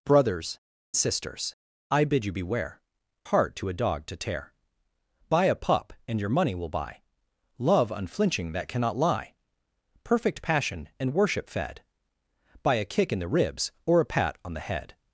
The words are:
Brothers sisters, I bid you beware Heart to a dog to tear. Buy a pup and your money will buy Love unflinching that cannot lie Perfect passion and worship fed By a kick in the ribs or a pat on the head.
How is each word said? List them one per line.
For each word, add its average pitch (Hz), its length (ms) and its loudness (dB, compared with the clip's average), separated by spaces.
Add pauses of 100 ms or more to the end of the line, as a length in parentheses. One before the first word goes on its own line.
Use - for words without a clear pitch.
Brothers 117 560 4 (360)
sisters, - 600 -4 (340)
I 147 140 4
bid 143 200 2
you 101 80 -2
beware 90 480 -4 (440)
Heart 147 320 2
to - 120 -4
a 90 60 -2
dog 87 320 -2
to 87 100 -10
tear. - 380 -8 (760)
Buy 170 160 4
a 131 100 4
pup - 380 0 (140)
and 113 120 0
your 101 100 0
money 139 240 2
will 87 160 -6
buy 73 320 -6 (560)
Love 131 320 4
unflinching 95 640 -2
that 85 160 -4
cannot 117 280 -2
lie 143 380 -2 (680)
Perfect - 400 0
passion 101 460 -2 (100)
and 131 140 -2
worship - 360 0
fed - 320 -6 (800)
By 135 140 4
a 104 100 0
kick - 260 0
in 101 60 0
the 87 100 -4
ribs 92 440 0 (140)
or 170 140 6
a 143 60 2
pat 87 400 -2
on 87 80 -8
the 78 60 -6
head. - 340 -6 (200)